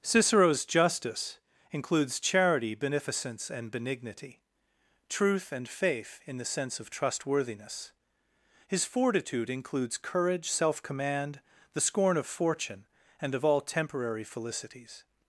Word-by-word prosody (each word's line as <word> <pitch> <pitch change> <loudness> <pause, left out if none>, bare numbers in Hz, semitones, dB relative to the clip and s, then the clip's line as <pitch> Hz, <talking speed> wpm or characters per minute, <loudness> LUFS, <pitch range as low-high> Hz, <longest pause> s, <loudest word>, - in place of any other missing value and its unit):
Cicero's 190 - +7
Justice 165 -7 +2 0.3
includes 145 -3 0
charity, 170 - +4
beneficence, 140 -1 -3
and 115 -1 -8
benignity, 125 -2 -7 0.7
truth, 200 -3 +1
and 125 -4 -7
faith 120 - -2
in 135 -4 -9
the 120 - -8
sense 130 -4 -3
of 110 - -13
trustworthiness. 130 -5 -3 0.8
His 190 -3 +2
Fortitude 195 - +1
includes 130 -1 -3
courage, 180 -1 0
self 155 -2 +2
command, 140 0 -4 0.3
the - - -1
scorn 190 -3 +4
of 150 - 0
fortune 160 - -2 0.3
and 140 -2 -2
of 135 - -5
all 145 -2 +5
temporary 130 -9 -3
felicities. 115 +1 -9
140 Hz, 120 wpm, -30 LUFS, 120-165 Hz, 0.8 s, Cicero's